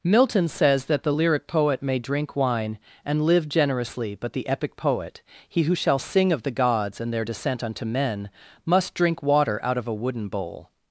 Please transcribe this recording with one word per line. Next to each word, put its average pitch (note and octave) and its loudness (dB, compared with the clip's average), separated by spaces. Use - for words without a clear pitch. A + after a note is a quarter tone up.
Milton G3+ 4
says C#3 2
that D3 -2
the D3+ 0
lyric D#3 0
poet D3+ 0
may C3+ -2
drink C#3+ -4
wine A#2 0
and D3+ 0
live D#3+ 4
generously, B2+ 0
but A2+ -6
the B2+ -4
epic C3+ -4
poet, G#2+ -4
he E3+ 0
who E3 2
shall D3+ 2
sing F#3+ 2
of B2+ -2
the C#3 -2
gods A2+ 0
and A#2 -4
their A2+ -2
descent A#2+ -4
unto A2+ -6
men, A2 -2
must F3+ 2
drink E3+ 0
water C#3+ 2
out B2 -2
of A2 -6
a A2+ -4
wooden A2+ -4
bowl. F2+ -8